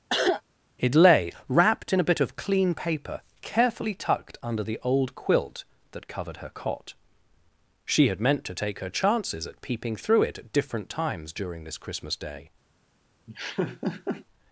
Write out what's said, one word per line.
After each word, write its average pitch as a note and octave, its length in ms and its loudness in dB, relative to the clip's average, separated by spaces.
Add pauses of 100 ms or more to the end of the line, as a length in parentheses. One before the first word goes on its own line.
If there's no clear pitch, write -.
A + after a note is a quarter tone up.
(800)
It B2+ 160 2
lay, C#3+ 380 8 (160)
wrapped F3 420 2
in F#3 80 2
a D#3+ 60 2
bit D#3+ 160 2
of - 160 -2
clean F#3+ 360 0
paper, D3+ 460 -6 (220)
carefully A#3 520 0
tucked - 480 -2
under A#2 220 -2
the G2 180 -4
old C3 320 2
quilt F2 520 0 (260)
that - 160 -10
covered F2 300 -8
her - 120 -10
cot. - 440 -6 (880)
She - 240 4
had F#2+ 120 -2
meant C#3 260 2
to F#2+ 80 -8
take G#2 260 -6
her - 120 -6
chances F#3+ 560 0
at - 140 -14
peeping A2+ 360 -4
through G#3+ 260 2
it D2+ 160 -2
at - 140 -18
different A#2 360 -2
times G2 440 -4
during F2 320 -6
this D#2 140 -10
Christmas - 380 -8
Day. D2 340 -10 (2000)